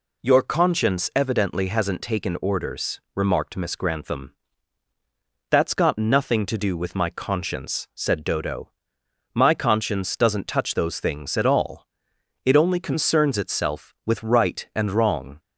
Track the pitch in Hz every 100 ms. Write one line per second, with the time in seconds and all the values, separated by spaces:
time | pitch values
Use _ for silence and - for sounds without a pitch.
0 | _ _ 123 131 - 156 180 170 110 92
1 | - 139 131 113 98 95 95 110 98 92
2 | - 110 101 87 98 95 69 65 - -
3 | _ - 98 87 76 92 85 - 90 80
4 | - 73 67 _ _ _ _ _ _ _
5 | _ _ _ _ _ 143 - - 165 -
6 | 110 135 - 113 101 110 101 85 87 95
7 | 85 - - 95 85 71 67 - - -
8 | - 80 78 78 78 64 67 _ _ _
9 | _ _ _ 117 135 165 123 107 - 101
10 | 92 - 117 101 - 139 - - 85 -
11 | 87 73 76 - 113 135 - 76 _ _
12 | _ _ _ _ - 139 175 180 175 147
13 | - 156 147 104 92 - 80 73 - _
14 | - 113 113 117 98 - - - 107 101
15 | 113 78 67 76 _